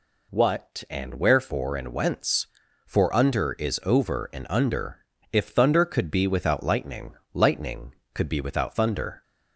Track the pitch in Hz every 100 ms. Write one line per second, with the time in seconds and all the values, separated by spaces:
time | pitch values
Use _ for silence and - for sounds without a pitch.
0 | _ _ _ 98 113 101 _ - - 71
1 | 65 67 95 131 - 71 65 71 64 60
2 | 165 - - - - _ _ _ _ 104
3 | 92 113 135 117 73 - 73 - 92 127
4 | 101 64 - 67 62 104 135 71 50 -
5 | _ _ _ 107 - - 135 160 170 -
6 | 85 92 95 92 85 73 76 113 - 110
7 | 55 - _ 87 117 151 101 57 57 _
8 | _ - 73 76 67 76 67 - 113 95
9 | 53 - _ _ _